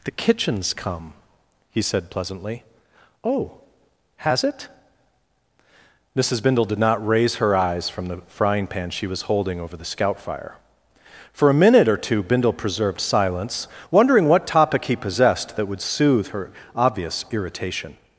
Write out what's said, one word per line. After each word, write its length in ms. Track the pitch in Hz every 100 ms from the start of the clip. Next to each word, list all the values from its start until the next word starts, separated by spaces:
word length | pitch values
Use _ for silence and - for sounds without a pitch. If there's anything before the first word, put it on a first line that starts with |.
"The 80 | -
kitchen's 600 | - - 226 - 107 90
come," 400 | - 101 85 80 - _ _ _ _ _
he 120 | 113
said 260 | 101 101 87
pleasantly. 540 | 95 90 95 101 117 _ _ _ _ _ _
"Oh, 360 | 226 269 - - _ _ _ _ _ _
has 260 | - 127
it?" 240 | 277 - - - _ _ _ _ _ _ _ _ _ _ _ _ _
Missus 260 | 135 127 120
Bindle 260 | 120 127 107
did 140 | 104
not 260 | 110 110 107
raise 300 | 110 117 -
her 200 | 107 95
eyes 340 | 90 87 -
from 180 | - 90
the 140 | 90 -
frying 380 | - 104 104 95
pan 240 | 95 87
she 180 | - 95
was 160 | 92
holding 360 | - 104 92 87
over 160 | 85 85
the 100 | 85
scout 340 | - 98 98
fire. 360 | - 73 - - _ _ _ _ _ - -
For 180 | - 143
a 140 | 139
minute 240 | 196 240 120
or 100 | 104
two 260 | - 107
Bindle 300 | 90 123 120
preserved 460 | 104 107 90 104 90
silence, 680 | - 113 95 90 107 - - - -
wondering 360 | 180 262 247 151
what 200 | 180 -
topic 380 | 160 151 135 -
he 100 | 120
possessed 600 | 101 95 123 90 - -
that 100 | 98
would 140 | 98
soothe 480 | - - 147 120 95
her 220 | 104 85 - - -
obvious 500 | 123 107 82 - -
irritation. 680 | 110 90 - 95 - 78 - _